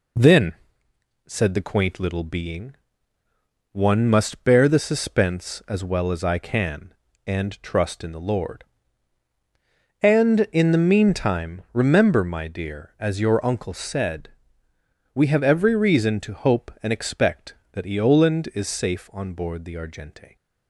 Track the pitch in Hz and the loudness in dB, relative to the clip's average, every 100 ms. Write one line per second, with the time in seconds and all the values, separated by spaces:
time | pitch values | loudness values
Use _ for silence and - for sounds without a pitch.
0 | _ 117 127 175 85 - _ _ _ _ | _ 4 6 6 2 -6 _ _ _ _
1 | _ _ _ - 107 95 - 107 95 - | _ _ _ -2 -2 -2 -4 -2 -2 -2
2 | 90 85 80 87 85 82 123 - _ _ | -6 -4 -6 -8 -8 -12 -14 -20 _ _
3 | _ _ _ _ _ _ _ 98 101 104 | _ _ _ _ _ _ _ -2 0 2
4 | 117 110 - - - 123 143 151 - 151 | 4 2 2 -4 4 4 6 2 -2 -8
5 | - - 92 90 - - - 95 92 90 | -2 0 0 -2 -12 -16 -10 -8 -4 -2
6 | 90 85 90 87 - 117 90 73 95 _ | -2 -2 -2 -4 -2 -4 -4 -8 -16 _
7 | _ _ - 98 101 - - 95 87 - | _ _ -6 -4 -4 -10 -4 -2 -2 -4
8 | 85 80 90 104 82 - - _ _ _ | -12 -10 -4 -4 -4 -12 -20 _ _ _
9 | _ _ _ _ _ _ _ _ _ _ | _ _ _ _ _ _ _ _ _ _
10 | 202 220 233 220 202 165 165 165 170 208 | 2 4 4 2 2 2 2 4 4 4
11 | 214 - 110 87 82 90 - 117 131 175 | 4 2 -2 -4 -6 -14 -6 0 4 4
12 | 220 139 90 85 80 82 80 73 80 _ | 4 2 0 -6 -8 -8 -10 -10 -18 _
13 | 107 98 110 110 123 123 - 90 - 143 | -6 -2 0 2 0 -4 -6 -12 -8 -4
14 | 101 80 - _ _ _ _ _ _ _ | -4 -6 -16 _ _ _ _ _ _ _
15 | _ - 143 151 135 160 208 220 208 143 | _ 0 2 4 2 4 2 2 2 2
16 | 110 107 - 101 139 120 - - 110 135 | 2 -2 -6 -2 0 0 -2 -10 -6 -4
17 | - - 104 - - _ _ - 87 101 | -6 -2 -2 -2 -20 _ _ -12 -6 -2
18 | 113 147 160 160 156 101 98 - 92 90 | 2 4 4 0 -6 -8 -8 -6 -6 -6
19 | - 98 98 87 87 85 85 82 82 - | -10 -12 -10 -8 -8 -8 -12 -12 -12 -14
20 | 76 - - _ _ _ | -18 -20 -20 _ _ _